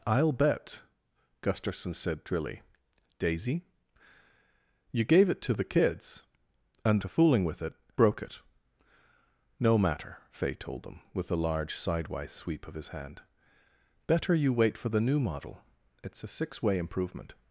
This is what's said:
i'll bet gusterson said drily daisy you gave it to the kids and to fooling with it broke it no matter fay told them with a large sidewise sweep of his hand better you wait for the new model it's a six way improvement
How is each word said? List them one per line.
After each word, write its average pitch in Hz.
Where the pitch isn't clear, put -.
i'll 131
bet -
gusterson 92
said 80
drily 78
daisy 95
you 117
gave 185
it -
to 120
the 104
kids -
and 107
to 98
fooling 147
with 80
it 80
broke 107
it -
no 113
matter 85
fay 71
told -
them -
with -
a 87
large 80
sidewise 80
sweep -
of 78
his 78
hand 71
better 170
you 143
wait 113
for -
the 107
new 135
model 76
it's -
a 110
six -
way 98
improvement 85